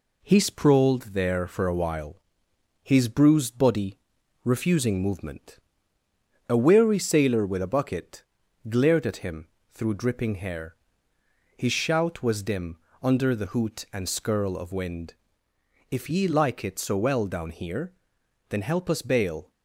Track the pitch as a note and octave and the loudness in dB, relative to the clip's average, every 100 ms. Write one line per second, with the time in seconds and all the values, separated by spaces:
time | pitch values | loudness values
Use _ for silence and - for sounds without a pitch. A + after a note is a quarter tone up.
0 | _ _ - G3+ - - D3 C3+ C3+ C3 | _ _ 4 4 4 2 4 6 6 2
1 | A2 F#2+ F#2 F2+ F2 - F#2 F2 E2+ D#2+ | -2 -2 0 -2 -4 -4 -2 0 -2 -4
2 | D2 - _ _ _ _ _ _ - C3+ | -8 -16 _ _ _ _ _ _ 2 2
3 | A#2+ C#3+ D3 D#3 B2 A#2+ C3 G#2+ G2 - | 2 4 6 6 0 2 2 2 -6 -8
4 | _ _ _ _ B2 B2 F3+ E3+ A#2+ F#2+ | _ _ _ _ -2 0 2 2 2 0
5 | F#2+ F#2+ D2+ C2 - - _ _ _ _ | -2 -4 -8 -14 -20 -20 _ _ _ _
6 | _ _ _ _ - A#2+ C3 G#3 A3+ G3+ | _ _ _ _ -2 2 6 6 6 0
7 | - D#3+ C3+ A#2 G2 F#2+ F#2 C3 - F2 | 2 2 4 2 0 -2 -2 -2 -4 -8
8 | - - _ _ _ _ A2+ A#2 C#3+ E3 | -10 -20 _ _ _ _ -2 2 4 2
9 | A#2 - F#2 D#2+ D#2+ _ _ - A2 G2+ | 0 -6 -8 -10 -14 _ _ -6 -4 -2
10 | A#2 A#2+ A#2 F#2+ G2 E2 E2 _ _ _ | -4 -2 -4 -4 -8 -8 -10 _ _ _
11 | _ _ _ _ _ _ B2 - - D#3+ | _ _ _ _ _ _ -4 -2 -2 0
12 | E3+ E3+ A#2+ G#2 G2+ G2 F2 E2 _ _ | -2 -2 -2 -2 -4 -6 -6 -12 _ _
13 | C3 C3 C3 A#2 G2 B2 A2 - - G2 | 0 2 0 -2 -4 -2 -4 -6 -12 -8
14 | F#2 - - G#2+ G2 F2 F2+ F#2+ F2+ E2+ | -6 -6 -2 -2 -2 -4 -6 -6 -6 -8
15 | E2+ _ _ _ _ _ _ _ _ B2+ | -12 _ _ _ _ _ _ _ _ -8
16 | - F3 F#3+ D3+ C#3+ - G2 - - G2 | -4 -2 0 2 0 -2 -8 -8 -4 0
17 | A#2+ C3+ G2+ F2 E2 - F2 G2+ F#3 _ | 0 0 -2 -6 -8 -10 -8 -6 -8 _
18 | _ _ _ _ _ G#2 G#2+ F3 F3+ D#3+ | _ _ _ _ _ -6 -2 -4 -2 -4
19 | A#2+ B2+ F#2 D#2+ - _ | 0 0 0 -4 -14 _